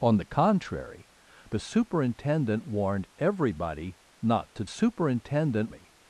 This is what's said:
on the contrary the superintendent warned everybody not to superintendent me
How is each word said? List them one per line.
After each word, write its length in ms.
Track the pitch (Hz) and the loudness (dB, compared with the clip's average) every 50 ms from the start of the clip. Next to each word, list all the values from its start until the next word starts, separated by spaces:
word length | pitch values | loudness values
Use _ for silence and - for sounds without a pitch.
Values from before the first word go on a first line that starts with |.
on 160 | - 117 113 | 6 4 4
the 80 | 98 - | 4 2
contrary 800 | - - 143 156 208 208 180 - - - 71 64 55 - - - _ _ _ - - - - - - | 0 0 2 4 4 4 2 0 -4 -8 -8 -8 -10 -16 -20 -20 _ _ _ -20 -20 -20 -20 -10 -6
the 80 | - 107 | -6 -4
superintendent 1040 | - - - 220 240 _ - 165 135 123 113 - - 143 151 160 143 107 107 113 - | -4 0 0 0 0 _ 0 0 0 0 -2 -2 -2 0 0 2 2 0 0 -2 -2
warned 440 | - 104 104 101 95 101 98 92 - _ - | -4 -2 -2 0 0 0 -2 -4 -6 _ -2
everybody 760 | 143 180 208 185 156 117 87 76 87 82 76 76 80 95 92 _ _ _ _ _ | -2 -2 0 2 0 0 0 -2 -4 -6 -4 -6 -8 -10 -10 _ _ _ _ _
not 320 | - 113 117 101 - - _ | 0 0 0 0 -2 -6 _
to 100 | - 107 | -10 -8
superintendent 1040 | - - - 214 233 - - 170 143 127 117 - - 143 147 160 151 110 107 110 | -8 -2 0 0 0 2 0 0 0 0 -2 -4 -2 -2 0 0 2 2 0 0
me 240 | - - - - _ _ _ _ | -2 -6 -18 -20 _ _ _ _